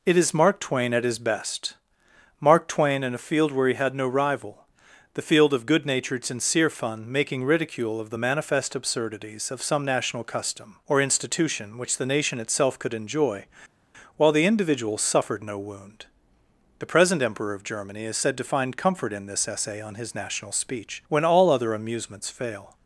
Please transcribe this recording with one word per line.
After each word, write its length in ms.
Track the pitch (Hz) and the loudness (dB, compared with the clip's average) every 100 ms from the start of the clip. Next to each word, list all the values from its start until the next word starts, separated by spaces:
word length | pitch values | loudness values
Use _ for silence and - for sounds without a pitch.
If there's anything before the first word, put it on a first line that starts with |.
It 140 | - 175 | 4 4
is 160 | 160 | 4
Mark 260 | 156 180 196 | 6 4 4
Twain 360 | - 135 123 | -2 -2 2
at 80 | 120 | 2
his 160 | 120 113 | 0 -2
best; 560 | 117 107 - - - - _ _ _ _ _ _ | -2 -2 -4 -8 -10 -14 _ _ _ _ _ _
Mark 280 | 147 165 - | 6 6 4
Twain 360 | - 147 139 | 0 2 2
in 100 | 131 | -2
a 60 | 123 | -6
field 320 | - 156 156 | -2 2 2
where 160 | 135 131 | 4 2
he 80 | |
had 180 | 123 135 | 2 0
no 140 | 135 131 | 0 0
rival, 560 | 135 143 135 104 - _ _ _ - _ | 2 0 -2 -6 -18 _ _ _ -20 _
the 80 | - | -10
field 320 | - 156 151 | 4 6 6
of 140 | 135 113 | 4 2
good 180 | 160 | 0
natured, 400 | 143 131 - 127 | 2 -2 -2 -6
sincere 460 | - 123 - 165 160 | -4 -4 0 2 2
fun 400 | - 120 110 113 | 0 -6 -6 -4
making 340 | 135 143 135 | -2 -2 -2
ridicule 560 | 127 160 156 - 113 110 | 2 2 0 -4 -4 -4
of 80 | 110 | -6
the 80 | 113 | -4
manifest 600 | 123 147 - 143 - 131 | -2 -2 0 -2 -2 -6
absurdities 760 | - 131 113 104 107 107 - | -6 -4 -6 -8 -14 -10 -10
of 100 | 127 | -8
some 220 | - 151 | -2 -2
national 400 | 139 127 - 123 | 0 -2 -2 -6
custom 520 | 113 120 - - 110 - - | -6 -6 -6 -10 -16 -20 0
or 140 | 139 | 2
institution 760 | 135 - 120 - 160 - 104 117 | 2 0 -2 -2 0 -2 -10 -12
which 200 | 123 - | -6 -4
the 80 | 131 | 0
nation 340 | 143 147 123 | 0 0 -6
itself 400 | 110 - 135 - | -4 0 0 0
could 140 | - | -6
enjoy, 500 | 113 107 143 139 98 - - - _ _ - - - | -6 -4 0 0 0 -12 -20 -20 _ _ -20 -20 2
while 160 | 151 | 4
the 100 | 151 | 6
individual 540 | 170 220 170 135 110 107 | 4 2 2 0 0 -2
suffered 440 | - 156 - 107 | 2 2 2 -6
no 160 | 104 104 | -6 -8
wound. 460 | 101 98 98 113 - _ _ _ _ _ _ _ | -10 -12 -16 _ -20 _ _ _ _ _ _ _
The 120 | 120 | 0
present 300 | 160 180 175 | 4 4 4
Emperor 320 | 120 101 107 | 0 -2 -6
of 100 | 101 | -6
Germany 400 | 101 110 98 104 | -8 -10 -10 -8
is 140 | 110 110 | -6 -2
said 200 | 143 127 | -2 -2
to 60 | |
find 320 | 120 143 131 123 | -2 -2 -2 0
comfort 360 | 185 185 113 | -2 0 -6
in 140 | 101 98 | -8 -8
this 200 | 98 - | -6 -6
essay 340 | 101 - 104 | -6 -8 -8
on 140 | 107 | -10
his 180 | 104 113 | -10 -10
national 380 | 107 98 - 104 | -10 -8 -10 -6
speech 540 | - - 123 98 - _ | -6 -6 -8 -10 -16 _
when 160 | 151 | 0
all 280 | 165 175 185 | 4 6 6
other 220 | 131 117 | 6 2
amusements 580 | 107 110 117 - 98 - | -2 -4 -6 -8 -12 -14
fail. 420 | - 123 101 104 _ | -8 -8 -8 -16 _